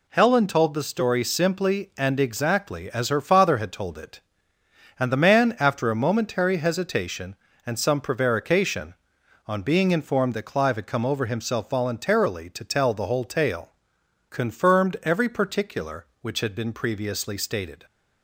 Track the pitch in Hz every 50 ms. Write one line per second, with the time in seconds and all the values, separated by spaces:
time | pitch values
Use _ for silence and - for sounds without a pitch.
0 | _ _ - 170 202 247 247 240 214 180 - 160 160 151 147 156 139 - - -
1 | 127 123 123 123 120 - - - 170 190 185 190 196 190 196 202 190 _ _ -
2 | 135 135 135 131 139 123 110 - 139 156 190 196 - - 90 85 90 98 - 117
3 | 123 - 143 147 - - 190 190 190 175 147 107 110 95 - - 104 87 78 78
4 | 78 - - - _ _ _ _ _ _ _ _ _ _ _ _ - - _ -
5 | 131 123 127 135 156 190 208 226 240 233 220 - 147 143 135 - 131 113 110 113
6 | 123 160 196 226 220 - - - 180 185 190 165 143 170 160 185 175 - - -
7 | 92 85 - - 92 90 98 _ _ _ _ _ _ 120 117 - - 156 147 139
8 | 139 - 127 104 131 123 117 107 - - 165 190 196 - - 90 76 80 - _
9 | _ _ _ _ _ _ _ _ _ - 107 104 92 131 156 185 190 185 180 160
10 | 139 - 147 131 131 127 113 110 - - - 139 139 135 117 110 101 - - 120
11 | 117 131 143 135 131 107 123 113 - - 127 113 98 - 139 127 123 123 117 113
12 | - - 208 226 208 131 92 82 82 87 _ - 110 _ - 143 135 123 107 98
13 | 101 90 123 127 120 - - 165 156 120 87 85 - _ _ _ _ _ _ _
14 | _ _ _ _ _ _ - - 123 117 - - - 180 185 185 190 190 170 -
15 | - 156 170 190 240 233 233 - 202 190 - 208 202 - - 104 80 78 78 82
16 | - _ _ _ - 113 - - - 110 95 107 113 117 113 - - 117 110 98
17 | 107 104 98 - - - 104 95 - - - 104 95 78 69 _ - _ _ _
18 | _ _ _ _